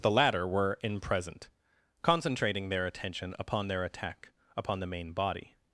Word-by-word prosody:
The - - +6
latter 90 +1 +6
were 100 +1 +2
in 105 -3 -2
present 90 -3 -2 0.5
concentrating 125 - +3
their 90 -1 +1
attention 90 0 -5
upon 105 -4 -1
their 95 -2 0
attack 90 - -7 0.3
upon 100 -3 -2
the 90 - -3
main 85 -2 -6
body. 95 +3 -2
95 Hz, 155 wpm, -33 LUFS, 90-100 Hz, 0.5 s, The